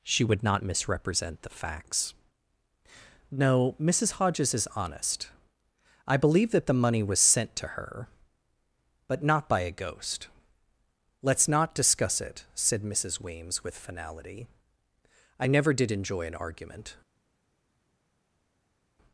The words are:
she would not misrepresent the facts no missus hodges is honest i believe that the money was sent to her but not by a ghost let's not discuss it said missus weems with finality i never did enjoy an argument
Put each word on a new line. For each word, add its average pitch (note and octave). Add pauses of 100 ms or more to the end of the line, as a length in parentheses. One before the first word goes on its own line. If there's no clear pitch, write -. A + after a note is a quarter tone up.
she -
would A2
not G2+
misrepresent F2+
the -
facts - (1120)
no C3
missus E3+
hodges E3
is A2+ (100)
honest - (800)
i C#3
believe E3
that F3
the B2+
money A#2
was G2
sent -
to - (120)
her - (1000)
but C3
not D3+
by G#2
a F2
ghost - (960)
let's C3
not D#3
discuss -
it - (100)
said -
missus G2+
weems E2
with F2
finality F2 (920)
i B2+
never C#3+
did B2+
enjoy G2
an D#2+
argument E2 (2250)